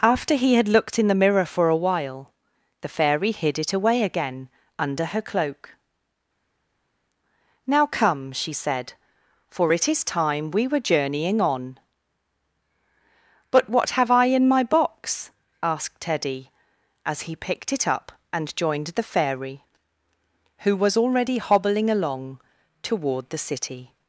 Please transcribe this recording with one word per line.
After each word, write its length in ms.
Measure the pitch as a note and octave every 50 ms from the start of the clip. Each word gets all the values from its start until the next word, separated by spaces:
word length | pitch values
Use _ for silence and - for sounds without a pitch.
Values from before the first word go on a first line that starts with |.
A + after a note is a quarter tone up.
| -
After 300 | A3+ B3 B3+ - - D#4
he 220 | B3+ B3 C4 B3+
had 120 | A#3 A3+
looked 300 | G#3 G#3 A3+ - - -
in 100 | - G#3+
the 140 | G#3 G3 F#3+
mirror 240 | F#3+ G3 G3+ G3 F3+
for 240 | - - F3+ E3+ D#3+
a 80 | D#3+
while 560 | D#3+ F3 F#3 F#3 E3+ C#3+ C3+ C3 C3+ C3+ _ _ _ _ _ _ _ _ _ _ _
the 80 | -
fairy 460 | D3 - - D#3+ D3 D3 D3+ F#3 A3+ G#3+
hid 260 | - - D3+ C#3+ D#3
it 140 | D#3 - -
away 300 | F#3+ F#3+ A3 A#3 B3 A3+
again 460 | F3+ - F3+ D3 C3 B2+ C3 C3 - _ _ _ _ _
under 300 | - D3 C#3 C#3 C#3+ E3
her 140 | D#3+ - A3
cloak. 540 | G#3+ - - G3 D#3+ D3 C#3 _ - - - _ _ _ _ _ _ _ _ _ _ _ _ _ _ _ _ _ _ _ _ _ _ _ _ _ _ _ _ _ _ _ _ _ _ _ _ _ _
"Now 220 | B3+ C#4 D4 D4
come," 440 | C#4+ - - A#3 F#3+ D3+ C#3 C3+ C3+
she 220 | C3 - - - D3
said, 400 | - - D3+ C3+ B2+ B2 - - _ _ _ _ _ _ _ _ _ _ _
"for 240 | - - F3 D#3
it 160 | E3 E3+ -
is 160 | D4 D#4 - -
time 480 | - - F3 D#3+ D3+ D3 D3 D#3 D#3
we 160 | D#3 G#3 B3
were 240 | C4 D4 C#4+ A#3 -
journeying 500 | F3 D3+ C#3 C#3 C#3+ D3 D#3 F3+ G#3 A3
on." 380 | F#3+ D#3 C3+ B2+ B2+ B2+ C3 _ _ _ _ _ _ _ _ _ _ _ _ _ _ _ _ _ _ _ _ _ _ _ _ _ _ _ _ _ _ _ _ _ _ _
"But 180 | - B3+ - -
what 220 | A3+ B3+ - -
have 200 | - C4 B3 A3+
I 140 | B3 B3 B3
in 240 | B3+ C4 C4 C4 C4
my 160 | C4 C4 B3+
box?" 680 | A#3 - E4 - - _ _ - - - - - - _ _ _ _ _ _ -
asked 380 | E3 D#3+ D3+ - - _ _
Teddy, 500 | - E3+ D#3+ D3 - C#3 C3+ C3 C3 _ _ _ _ _ _ _ _ _ _ _ _
as 160 | D#3 D3+ -
he 160 | - E3 D#3+
picked 340 | _ - - F#3 - - -
it 160 | C#4 C4+ -
up 240 | F3+ C3 - _ - - _ _ _ -
and 240 | E3 D#3 D3 -
joined 300 | - F3 D#3+ D3 D3 D3+
the 220 | D#3+ - - G#3+ -
fairy, 540 | - F#3+ D#3 C#3 C3+ B2+ C3 C3+ C3+ C#3 _ _ _ _ _ _ _ _ _ _ _ _ _ _ _ _ _ _ _ _ -
who 80 | G3+ G3+
was 220 | F#3 G3+ G3+ G3
already 400 | A3+ A#3 B3+ B3+ B3 B3 B3 B3+
hobbling 520 | A#3 - - G#3 G3 F#3 G3+ G3+ G#3+ A3 A3
along 520 | A3 G3+ F3+ D3 C3+ C3 C3 C3 C3+ - _ _ _ _ _ _ _ _ -
toward 460 | - A3+ G3 D3+ C#3 C3 C3 B2+ _
the 160 | - D3+ -
city. 480 | - D3 B2 - - C3+ B2+ B2 B2 _ _ _